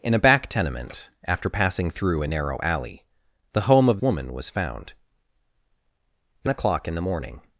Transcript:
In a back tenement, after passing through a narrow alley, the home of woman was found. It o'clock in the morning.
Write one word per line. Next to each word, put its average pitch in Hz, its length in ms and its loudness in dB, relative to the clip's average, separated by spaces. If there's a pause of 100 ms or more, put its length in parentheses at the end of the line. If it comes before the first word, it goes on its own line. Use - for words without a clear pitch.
In 117 120 2
a 107 40 2
back 135 300 6
tenement, 65 640 -4 (160)
after 90 200 -2
passing 92 440 0
through 85 320 0
a 73 40 -2
narrow 73 380 -2
alley, 78 400 -4 (480)
the 107 100 0
home 131 280 6
of 104 100 0
woman 80 320 -2
was 64 200 -6
found. 62 420 -6 (1500)
It - 60 0
o'clock 101 380 -2
in 82 80 -6
the 85 80 -4
morning. 82 380 -6 (200)